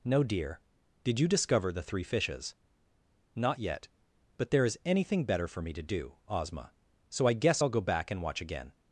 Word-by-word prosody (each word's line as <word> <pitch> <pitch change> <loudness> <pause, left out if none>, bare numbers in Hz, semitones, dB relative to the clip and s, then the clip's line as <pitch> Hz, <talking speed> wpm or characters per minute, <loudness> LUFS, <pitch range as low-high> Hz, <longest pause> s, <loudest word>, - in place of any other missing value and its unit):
"No, 135 +3 +4
dear. 105 -8 -3 0.4
Did 120 0 +1
you 160 - +6
discover 175 - +4
the 90 0 -6
three 95 -1 -4
fishes?" - - -2 0.8
"Not - - +1
yet. - - -5 0.5
But - - -2
there 140 -3 +6
is 115 -2 +1
anything 185 -2 +2
better 85 -5 +1
for 85 +1 -8
me 80 0 -6
to 85 - -8
do, 75 - -5
Ozma, - - -5 0.4
so 130 - +2
I 120 - +6
guess 155 +7 +5
I'll 145 -2 +4
go 115 -1 +2
back 90 -1 -1
and 95 -3 -4
watch 80 -3 -3
again." - - -8
115 Hz, 195 wpm, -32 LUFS, 90-145 Hz, 0.8 s, you